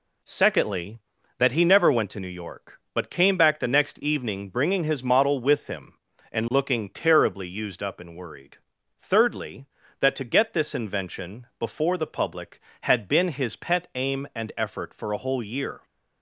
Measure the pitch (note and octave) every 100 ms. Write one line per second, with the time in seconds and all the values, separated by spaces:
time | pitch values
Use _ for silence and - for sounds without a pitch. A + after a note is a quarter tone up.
0 | _ _ - - G3+ G3 G#2+ F#2+ F2 A2+
1 | _ _ _ _ B2 C3+ F3 G3 E3+ A#2+
2 | G#2 G#2+ F#2 F2+ E2 C#2+ - - _ A#2
3 | A#2 - F#3+ F#3 D#3 D3+ A#2+ C#3 C#3 -
4 | D3 D3 B2 G2 G2+ A#2+ D#3 G3 D#3 C#3+
5 | B2+ B2+ C#3 C#3+ A#2+ C#3+ - D#2+ - _
6 | _ _ _ A2 A#2 C3 C3+ A#2+ G2+ -
7 | D#3+ D#3 A#2+ F#2+ F#2 F#2+ G#2 F2+ G2+ -
8 | F2 E2+ F2 C#2+ C#2 - _ _ _ _
9 | _ G3+ A#3 A2+ D#2+ F2+ C#3 _ _ _
10 | C3+ - B2+ F3+ A3 E3+ D3 C3 G#2+ G2
11 | F#2 - F2+ A2 B2 _ A2+ - D#3+ F3+
12 | D#3+ - G2 F2+ F2 - _ _ - B2
13 | F#2+ D3+ F#3 C#3 B2 - - F3 - B2+
14 | C3+ C3+ C#3+ A#2 A2 - G#2+ - E2+ -
15 | G#2+ G#2 C3 C3 G#2 B2+ A2+ - _ _
16 | _ _